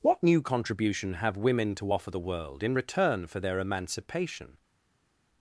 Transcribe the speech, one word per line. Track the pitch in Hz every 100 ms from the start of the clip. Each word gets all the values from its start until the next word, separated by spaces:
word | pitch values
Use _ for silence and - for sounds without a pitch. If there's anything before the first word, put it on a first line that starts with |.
What | 294 370
new | 170 170
contribution | 135 123 - 101 107 98 98
have | 87 110 98
women | 120 123 104
to | 98 101
offer | 101 -
the | 90
world | 87 87 76 69
in | 110
return | 131 - - 185 104
for | 87 98
their | 95 92
emancipation? | 95 95 90 - - 170 175 - 60 65 _ _ _ _ _ _ _ _